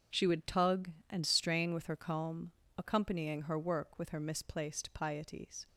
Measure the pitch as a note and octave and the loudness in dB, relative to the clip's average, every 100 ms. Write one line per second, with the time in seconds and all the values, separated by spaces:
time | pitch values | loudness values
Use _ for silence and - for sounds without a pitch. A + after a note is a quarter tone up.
0 | _ - F#3+ E3 - F#3+ F3+ F#3 F#3 D#3+ | _ 2 4 4 2 4 4 4 -2 -12
1 | - F#3 D3+ - F3 E3 E3+ E3 - D#3 | -6 -2 2 2 4 2 2 0 -2 -6
2 | - D#3+ D#3+ E3 F3 _ _ - - G#3+ | -2 -2 -2 -6 -10 _ _ -12 2 2
3 | G#3 F3 D#3 D3+ D3+ D#3 E3+ D#3+ C#3+ - | 2 0 0 -2 -2 -2 0 0 -2 -8
4 | E3+ D#3 D3+ D#3 - E3+ D3+ - - - | -6 -4 -2 -4 -4 -4 -4 -6 -8 -4
5 | D#3 D3 D#3 - - - - | -2 -2 -6 -10 -10 -12 -12